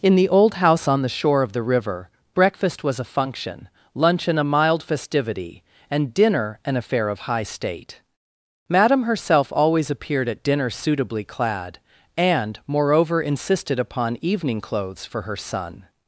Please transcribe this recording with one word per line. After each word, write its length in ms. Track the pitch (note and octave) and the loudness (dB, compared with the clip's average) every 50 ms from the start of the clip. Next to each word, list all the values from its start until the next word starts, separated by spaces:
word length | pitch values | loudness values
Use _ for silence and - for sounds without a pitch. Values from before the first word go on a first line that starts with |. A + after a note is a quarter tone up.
| - | 6
In 120 | F#3+ F#3+ | 6 6
the 140 | F#3 F#3 - | 6 4 6
old 260 | F3+ G3 G#3 A3+ - | 6 4 4 4 2
house 320 | F3+ F#3 E3 E3 E3 - | 2 2 4 4 4 2
on 160 | D3 C3+ C#3 C3 | 0 0 0 0
the 120 | B2 - | -4 -4
shore 280 | - - D3+ C#3+ C#3 C3+ | 0 0 2 2 2 0
of 100 | G#2 F#2+ | 0 -4
the 80 | B2 | -4
river, 480 | A2+ A#2+ B2+ B2 G#2+ A2 F#2 F2+ F#2 _ _ _ _ _ _ | -2 0 0 0 0 -4 -8 -8 -12 _ _ _ _ _ _
breakfast 500 | F3+ F#3 G3 - - - F3 - - - | 2 2 2 2 0 -4 -4 -2 -2 -4
was 160 | C#3+ B2+ - | -4 -4 -4
a 40 | A#2+ | -8
function, 680 | - - C#3+ C3+ C3+ B2 - - F#2+ F2 - G2 - _ _ _ _ _ | -4 -4 -4 -4 -4 -6 -10 -10 -10 -12 -12 -18 -20 _ _ _ _ _
luncheon 460 | B2+ D#3 E3+ F3+ E3+ - F3+ E3 D#3 | 2 2 2 2 2 -2 0 0 0
a 40 | D3 | 0
mild 380 | C#3+ D3 D3 D#3 D#3+ E3 E3 | 2 2 2 2 2 0 -2
festivity, 800 | - - D#3 C3+ - - - C#3+ B2 A2+ G2+ F#2 F2+ E2+ - - _ _ _ _ _ _ | -2 -6 -6 -6 -4 -2 -2 -2 -2 -2 -6 -6 -8 -10 -14 -20 _ _ _ _ _ _
and 200 | C#3+ D3 D3 B2 | -2 -2 -2 -2
dinner 460 | A2+ F#3+ G#3+ A3+ G3 C3 G#2+ G#2+ A2 _ _ | 2 2 2 4 4 0 -2 -4 -8 _ _
an 100 | C#3+ C3+ | -4 -4
affair 320 | B2 A2+ - C3+ A#2+ G#2+ | -4 -2 -2 -2 0 0
of 140 | G#2 G#2 G2 | -2 -4 -6
high 240 | - - A#2+ A2+ | -6 -4 -4 -4
state. 580 | G#2+ - - - - G2+ F2 E2+ F2 - - _ _ _ _ _ _ _ _ _ _ _ _ _ _ _ | -4 -6 -8 -8 -6 -6 -6 -8 -14 -20 -20 _ _ _ _ _ _ _ _ _ _ _ _ _ _ _
Madame 340 | E3+ F#3 G#3 A#3+ C#4 C4+ | 2 4 6 6 4 2
herself 480 | A#3 A#3 A#3 - - - E3+ D3 C#3 - | 2 -2 -2 -4 2 2 4 4 4 2
always 400 | - C#3+ D3+ D#3+ E3 D#3+ D3+ - | 0 2 2 4 2 2 0 -2
appeared 380 | C#3+ - - - D3 C3+ B2+ A#2 | -4 -8 -4 -2 -2 0 0 -2
at 160 | G#2+ - _ | -4 -2 _
dinner 260 | C#3 C#3 C#3+ C3+ A#2+ | 0 0 0 0 -4
suitably 540 | - - - D#3 D3+ C#3 B2+ G2 A2+ A2 G2+ | -4 -4 -2 -2 0 0 -2 -2 -4 -6 -6
clad, 540 | - - - B2 A2+ G#2 F#2+ F2+ F2+ - - _ _ _ _ _ _ _ | -8 -6 -4 -2 -2 -2 -4 -8 -10 -14 -18 _ _ _ _ _ _ _
and, 440 | - F3 F#3 E3+ C3+ G#2+ G#2+ G#2 - _ | 0 0 2 2 0 0 -4 -8 -10 _
moreover, 560 | - C#3+ D3 D3 C#3+ D3 D#3+ E3+ D#3 E3+ E3 | -4 -2 0 2 4 4 4 2 2 0 -2
insisted 560 | - D3 C#3+ C3 - - F#3+ F3+ - - C#3 | -2 -2 -4 -4 0 -2 -2 -2 -2 -4 -2
upon 400 | A#2+ A#2+ _ - C3 A#2+ A#2 A#2+ - | -2 -2 _ -2 -2 -2 -2 -4 -4
evening 400 | - E3+ G#3 F#3 E3+ C#3 A2+ G#2+ | -2 -4 -2 -2 -2 -4 -4 -4
clothes 440 | - - A2 G#2 G2 F#2+ F#2+ - - | -6 -4 -4 -4 -4 -6 -10 -14 -16
for 180 | - - A2+ | -10 -8 -8
her 140 | F#2+ A2 G#2 | -6 -6 -8
son. 500 | - - - - G2 F2+ E2+ - - F#2+ _ _ _ _ | -10 -8 -8 -6 -6 -6 -8 -12 -16 -20 _ _ _ _